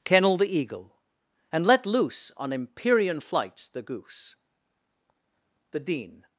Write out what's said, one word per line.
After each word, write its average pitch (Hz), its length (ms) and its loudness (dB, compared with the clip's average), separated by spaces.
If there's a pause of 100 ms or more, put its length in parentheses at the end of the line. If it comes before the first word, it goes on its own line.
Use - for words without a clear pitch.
Kennel 185 340 4
the 202 100 2
eagle; 110 500 -6 (540)
and 165 120 -2
let 254 220 6
loose 208 520 0
On 135 140 -6
empyrean 175 720 0
flights 127 480 -4
the 127 140 -10
goose! - 560 -10 (1300)
The 147 100 -4
Dean. 135 440 -8 (120)